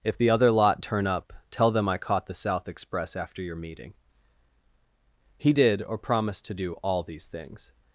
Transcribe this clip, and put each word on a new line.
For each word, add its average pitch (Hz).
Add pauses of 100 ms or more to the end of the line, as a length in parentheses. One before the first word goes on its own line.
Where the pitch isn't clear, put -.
If 110
the 117
other 117
lot 107
turn 101
up, 92 (180)
tell 117
them 107
I 90
caught 95
the 95
south 95
express -
after 90
your 85
meeting." 82 (1400)
He 147
did, 120
or 107
promised 110
to 101
do, 90
all 92
these 82
things. - (220)